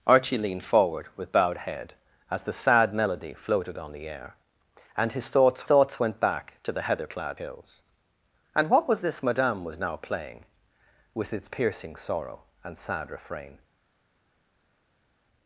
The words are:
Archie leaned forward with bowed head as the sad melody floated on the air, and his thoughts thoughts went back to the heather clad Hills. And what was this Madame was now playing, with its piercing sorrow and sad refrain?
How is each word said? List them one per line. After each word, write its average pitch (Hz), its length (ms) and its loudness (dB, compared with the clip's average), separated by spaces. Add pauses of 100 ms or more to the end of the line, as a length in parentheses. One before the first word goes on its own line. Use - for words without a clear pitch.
Archie 131 300 6
leaned 95 260 -2
forward 85 520 2
with 92 160 -10
bowed 90 260 4
head 73 360 -10 (360)
as 95 140 -6
the 101 100 -6
sad 117 400 4
melody 90 400 -2
floated 92 440 -2
on 78 140 -10
the 73 160 -12
air, 69 280 -12 (640)
and 117 160 0
his 127 160 -6
thoughts 131 380 4
thoughts 143 360 6
went 110 200 0
back 87 440 -2
to 104 80 -2
the 85 100 -4
heather 85 260 -2
clad 76 360 -8
Hills. - 460 -14 (760)
And 156 140 2
what 302 180 4
was 202 140 0
this 170 220 -4
Madame 120 400 0
was 80 140 -8
now 87 180 -4
playing, 73 480 -8 (720)
with 110 200 -4
its 98 140 -8
piercing 98 480 -4
sorrow 76 460 -6 (220)
and 87 140 -12
sad 78 320 -8
refrain? 73 480 -12 (1900)